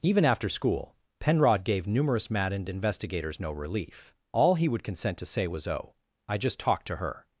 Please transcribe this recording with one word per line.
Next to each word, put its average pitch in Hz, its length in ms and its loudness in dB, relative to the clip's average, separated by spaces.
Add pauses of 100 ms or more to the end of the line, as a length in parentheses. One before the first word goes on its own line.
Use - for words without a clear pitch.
Even 196 220 4
after 113 240 2
school, - 460 -2 (240)
Penrod 135 440 4
gave 95 220 0
numerous 120 460 0
maddened 98 360 -2
investigators 92 720 -2
no 80 120 -4
relief. 78 640 -6 (160)
All 147 240 4
he 165 120 0
would 117 160 0
consent 98 360 -4
to - 80 -6
say 95 200 0
was: 82 200 -4
"Oh, 78 260 -6 (340)
I 104 120 -4
just 123 200 -2
TALKED - 280 0
to 87 80 -2
her." 80 320 -6 (140)